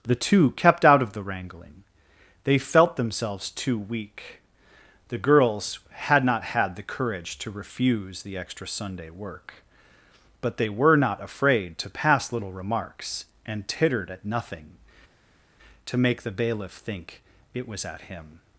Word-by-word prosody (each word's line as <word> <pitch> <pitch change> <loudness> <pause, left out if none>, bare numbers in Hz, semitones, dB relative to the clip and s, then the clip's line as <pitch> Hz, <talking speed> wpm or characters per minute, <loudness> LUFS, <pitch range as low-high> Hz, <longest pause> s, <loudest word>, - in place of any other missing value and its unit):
The 125 +1 +2
two 155 +1 +5
kept 170 0 +5
out 145 -3 +10
of 110 -5 -8
the 105 - -8
wrangling; 95 -1 -12 0.6
they 140 0 +4
felt 160 +6 +5
themselves 110 - -4
too 125 -3 -2
weak. 105 0 -10 0.7
The 120 - -6
girls 125 -8 +4
had 145 -2 +3
not 120 -5 +1
had 90 - -1
the - - -11
courage - - -6
to 110 - -7
refuse 100 -3 -3
the 100 -2 -11
extra 90 +2 -10
Sunday 90 -6 -8
work, 95 +2 -14 0.8
but - - -4
they 115 - 0
were 140 +10 +5
not 140 -3 +1
afraid 110 - +1
to - - -5
pass - - +2
little 100 -5 -5
remarks, 95 +2 -6 0.2
and 105 -2 -8
tittered 125 - 0
at 95 +1 -13
nothing, 105 -8 -7 1.1
to 125 - -4
make 125 -1 +2
the - - -6
bailiff 105 -3 -4
think 105 -7 -11 0.3
it 125 0 -7
was 105 -4 -7
at - - -11
him. 80 -3 -16
110 Hz, 150 wpm, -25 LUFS, 95-125 Hz, 1.1 s, out